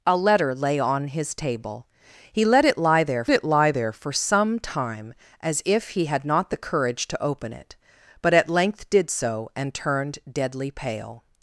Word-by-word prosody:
A 180 0 +5
letter 190 -8 +3
lay 140 +2 -1
on 140 +1 0
his 155 +1 -5
table. 120 -4 -7 0.4
He 220 0 +2
let 260 +6 +6
it 275 - +4
lie 160 0 +4
there 125 -6 -3
it - - +4
lie 150 0 +4
there 115 -6 -2
for 145 +5 -9
some 210 +7 +2
time, 115 - -7 0.3
as 160 -1 -1
if 215 +4 +1
he 180 -5 -1
had 145 -2 -3
not 155 +5 +1
the - - -4
courage 125 -7 -2
to - - -6
open 130 -6 -4
it, - - -18 0.5
but 170 0 +2
at 165 -1 +6
length 180 +5 0
did 195 -6 +3
so 110 -5 -3
and 135 +1 -5
turned 140 0 -3
deadly 135 0 -4
pale. 115 -3 -9
145 Hz, 190 wpm, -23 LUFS, 125-170 Hz, 0.5 s, let